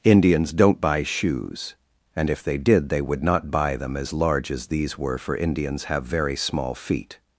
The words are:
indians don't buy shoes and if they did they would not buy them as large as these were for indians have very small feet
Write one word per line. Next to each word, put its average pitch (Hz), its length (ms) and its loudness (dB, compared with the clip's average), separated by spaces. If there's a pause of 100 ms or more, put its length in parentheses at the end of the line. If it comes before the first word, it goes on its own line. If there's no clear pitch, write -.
indians 87 480 6
don't 85 320 4
buy 76 220 0
shoes 58 720 -6 (400)
and 80 140 0
if 76 140 -4
they 71 140 -2
did 73 320 4
they 73 120 0
would 69 220 -2
not 85 280 0
buy 73 240 0
them 65 220 -6
as 69 160 -6
large 78 360 0
as 65 180 -6
these 76 300 -4
were 65 200 -4
for - 180 -6
indians 73 500 -2
have 71 180 -2
very 71 320 -2
small 65 380 -4
feet - 460 -6 (200)